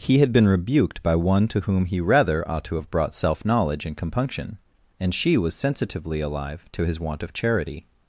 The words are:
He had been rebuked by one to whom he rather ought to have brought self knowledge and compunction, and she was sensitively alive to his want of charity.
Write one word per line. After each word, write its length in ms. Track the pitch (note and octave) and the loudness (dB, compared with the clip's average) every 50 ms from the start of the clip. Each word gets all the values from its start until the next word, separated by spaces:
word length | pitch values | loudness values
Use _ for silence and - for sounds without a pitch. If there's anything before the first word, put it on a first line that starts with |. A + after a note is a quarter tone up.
He 160 | - - C3 | 2 4 4
had 160 | C#3 C#3+ B2+ A2+ | 4 4 6 6
been 140 | B2 A2 | 6 6
rebuked 560 | G2+ F#2+ F2+ F2 G#2+ C#3 D3+ G2+ - - - - | 6 6 4 2 0 2 2 2 0 -2 -4 0
by 120 | E2+ E2 | 2 2
one 320 | E2+ E2 F#2 F#2+ G2 G#2+ A2+ | 2 4 4 4 4 2 2
to 100 | - G#2 | 0 -2
whom 260 | - - G2 F#2 F#2 | 0 0 0 0 0
he 160 | E2+ G2 F2+ | 0 -2 -2
rather 420 | E2+ F2+ A#2+ D3 B2+ D#2+ D#2 D#2+ - D2+ | 2 4 4 4 4 2 0 -2 -2 -2
ought 140 | D#2+ D2+ - | -6 -6 -4
to 140 | - E2+ | -4 -6
have 140 | D#2+ D2 - | -6 -6 -4
brought 240 | - - D#2 C#2+ - | -2 -2 -2 -2 -2
self 300 | - - E2 D#2 - - | -2 0 0 -2 0 0
knowledge 420 | G#2+ A#2 A#2+ F#2 D2 D2 D2 - | 0 0 2 2 0 -2 -4 -6
and 120 | E2 D#2 | -10 -8
compunction, 600 | - F#2 E2 - B2 C3 C#3 - - C#2 - G2+ - _ _ _ _ _ _ _ | -6 -8 -4 -2 -4 -4 -4 -6 -8 -10 -10 -12 -16 _ _ _ _ _ _ _
and 160 | _ F#2+ F#2 F2 | _ -2 -2 -2
she 220 | - - E3+ E3+ | 0 0 2 2
was 180 | A#2+ E2+ E2 E2 | 2 2 0 -2
sensitively 680 | - - C#3 C#3+ - - - - F#2 D#2 D#2+ D#2 D2+ | -2 -2 -2 -2 -2 -4 -4 -6 -8 -6 -4 -4 -4
alive 420 | D2+ D2 D2 C#2+ C#2+ C#2 D2 - _ - | -4 -4 -4 -6 -6 -8 -10 -12 _ -12
to 120 | - - E2+ | -6 -2 -2
his 180 | E2 E2 D#2+ | -2 -2 -4
want 200 | E2+ D#2 D2+ D2+ | -4 -6 -6 -6
of 120 | E2+ D#2+ - | -8 -10 -8
charity. 520 | - - A#2 A#2 F#2+ D2 D2 C#2+ D2+ _ _ _ _ _ | -4 -2 0 0 0 -2 -4 -8 -12 _ _ _ _ _